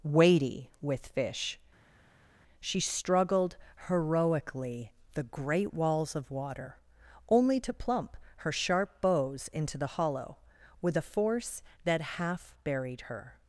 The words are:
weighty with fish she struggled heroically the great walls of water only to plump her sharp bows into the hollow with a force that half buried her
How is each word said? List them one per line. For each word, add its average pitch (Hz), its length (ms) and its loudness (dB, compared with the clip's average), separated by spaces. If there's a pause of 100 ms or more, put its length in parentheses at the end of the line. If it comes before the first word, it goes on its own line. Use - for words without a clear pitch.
weighty 151 680 6 (100)
with 143 240 -2
fish - 540 -4 (1000)
she - 220 -2
struggled 185 760 2 (320)
heroically 156 1000 0 (220)
the 151 80 -2
great 147 540 -2
walls 160 400 0
of 147 160 -6
water 135 480 -8 (500)
only 254 300 4
to 247 120 -4
plump - 460 -4 (200)
her - 140 -4
sharp - 480 0
bows 139 540 2
into 156 240 -4
the 139 160 -4
hollow 143 460 -2 (420)
with 175 160 0
a 165 60 0
force 220 580 -2 (240)
that 165 320 0
half 175 460 -6
buried 131 380 -4
her 117 480 -12